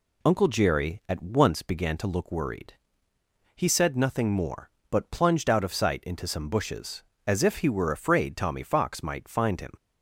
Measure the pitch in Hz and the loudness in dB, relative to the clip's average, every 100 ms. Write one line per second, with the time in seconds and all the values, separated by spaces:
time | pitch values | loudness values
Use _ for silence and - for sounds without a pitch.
0 | _ _ 147 180 196 110 98 76 76 95 | _ _ 2 4 2 4 4 4 0 -6
1 | - 90 87 127 131 78 - 85 85 78 | -6 -6 -2 4 4 4 -6 -4 -2 -2
2 | 101 87 - 85 67 57 - _ _ _ | -2 -4 -4 -6 -4 -8 -14 _ _ _
3 | _ _ _ _ _ - 175 - 170 127 | _ _ _ _ _ -4 0 2 2 2
4 | 131 - 113 101 78 - - _ _ 107 | 0 2 0 2 0 -4 -14 _ _ -2
5 | - - 175 165 - 110 95 - 98 69 | -2 0 2 2 2 2 0 0 0 0
6 | - 90 - 85 76 107 - 55 - - | -6 -8 -6 -6 -2 -2 -2 -10 -10 -16
7 | _ _ - 101 190 - 156 101 82 73 | _ _ -2 2 2 2 -2 0 0 -2
8 | - 165 71 - 90 67 - 156 - - | 0 0 0 -4 -4 -4 -2 -2 -2 -6
9 | - 71 - - 113 90 73 - _ _ | -8 -8 -6 -2 0 -2 -8 -16 _ _